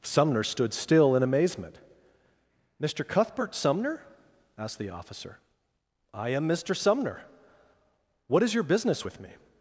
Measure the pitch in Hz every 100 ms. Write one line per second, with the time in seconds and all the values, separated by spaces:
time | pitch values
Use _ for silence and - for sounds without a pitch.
0 | - - 151 117 107 - 117 - - 160
1 | 139 127 127 139 175 139 82 - - -
2 | _ _ _ _ _ _ _ _ 151 -
3 | 143 190 226 - 254 - 143 165 269 320
4 | - - _ _ _ - 110 - 101 87
5 | - - - - _ _ _ _ _ _
6 | _ - 117 135 160 170 - 185 202 247
7 | 202 - - - _ _ _ _ _ _
8 | _ _ _ 151 233 226 151 135 220 156
9 | 98 - 98 - _ _